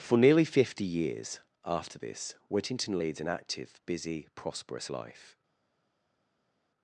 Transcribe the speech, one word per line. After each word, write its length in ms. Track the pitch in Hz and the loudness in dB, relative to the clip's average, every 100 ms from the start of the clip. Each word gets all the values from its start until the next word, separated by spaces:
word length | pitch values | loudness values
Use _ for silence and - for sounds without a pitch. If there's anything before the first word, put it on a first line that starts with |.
For 160 | - 120 | 4 8
nearly 280 | 131 160 | 8 8
fifty 380 | 156 143 120 - | 6 4 2 0
years 580 | 95 85 78 57 57 - _ _ | -2 0 -2 -4 -10 -14 _ _
after 340 | - 85 - - | -4 -4 -4 -12
this 380 | 57 52 - - _ | -12 -10 -12 -14 _
Whittington 500 | 101 - 127 - 92 | -2 0 -6 -2 -2
leads 240 | 80 76 | -2 -4
an 60 | 78 | -4
active, 520 | 87 - - 64 _ | -4 -6 -10 -10 _
busy, 440 | - 85 82 80 73 | -6 -6 -4 -8 -10
prosperous 560 | - - - - 60 - | -10 -10 -10 -12 -10 -8
life. 480 | 67 57 - - _ _ _ _ _ _ _ _ _ _ _ _ _ _ _ | -8 -10 -18 -20 _ _ _ _ _ _ _ _ _ _ _ _ _ _ _